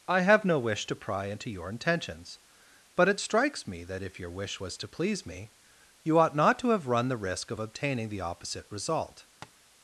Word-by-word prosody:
"I 180 Hz, +2 st, +4 dB
have 210 Hz, +3 st, +8 dB
no 170 Hz, -5 st, +3 dB
wish 105 Hz, -4 st, -2 dB
to -, -, -3 dB
pry 95 Hz, +1 st, -5 dB
into 105 Hz, +3 st, -7 dB
your 95 Hz, -7 st, -9 dB
intentions, 120 Hz, -, -3 dB, 0.6 s
but 180 Hz, 0 st, +7 dB
it 200 Hz, 0 st, +3 dB
strikes 225 Hz, -, +1 dB
me 85 Hz, -4 st, -10 dB
that 95 Hz, +2 st, -8 dB
if 95 Hz, -1 st, -10 dB
your 90 Hz, -2 st, -9 dB
wish 100 Hz, +3 st, -7 dB
was 95 Hz, -2 st, -8 dB
to 105 Hz, -, -8 dB
please 185 Hz, -, -3 dB
me, 105 Hz, +5 st, -13 dB, 0.5 s
you 160 Hz, 0 st, +4 dB
ought 160 Hz, -2 st, +6 dB
not 210 Hz, +11 st, +6 dB
to 245 Hz, -, +1 dB
have 205 Hz, -, +2 dB
run 120 Hz, +1 st, +2 dB
the 130 Hz, -2 st, -1 dB
risk 95 Hz, 0 st, -4 dB
of 115 Hz, -2 st, -6 dB
obtaining 110 Hz, +1 st, -3 dB
the 105 Hz, -2 st, -7 dB
opposite 85 Hz, -1 st, -7 dB
result. 100 Hz, -1 st, -4 dB
115 Hz, 210 wpm, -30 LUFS, -, 0.6 s, have